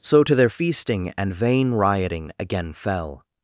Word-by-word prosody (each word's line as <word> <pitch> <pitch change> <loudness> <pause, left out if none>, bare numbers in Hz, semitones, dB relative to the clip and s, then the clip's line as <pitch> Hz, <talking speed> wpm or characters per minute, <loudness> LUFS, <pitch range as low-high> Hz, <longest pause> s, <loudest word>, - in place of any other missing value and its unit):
So 150 0 +6
to 150 0 +2
their 130 -3 +5
feasting 120 - -1
and 100 -1 -3
vain 125 +6 +1
rioting 95 -7 -1
again 90 -5 -5
fell. 80 -7 -6
100 Hz, 155 wpm, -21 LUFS, 90-125 Hz, -, So